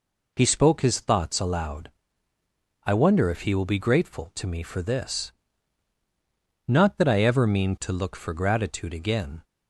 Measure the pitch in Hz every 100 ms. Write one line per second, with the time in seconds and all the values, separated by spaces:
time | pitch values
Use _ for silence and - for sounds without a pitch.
0 | _ _ _ - 123 - 147 156 131 -
1 | - 104 80 - 92 85 80 76 82 _
2 | _ _ _ _ _ _ _ _ - 104
3 | 165 202 92 85 - 98 95 104 117 139
4 | 175 - 80 - 90 85 80 92 87 127
5 | - - - _ _ _ _ _ _ _
6 | _ _ _ _ _ _ - 127 202 -
7 | 156 101 110 127 113 101 95 95 - 92
8 | 95 - - 82 95 113 101 - 85 82
9 | 87 113 76 80 _ _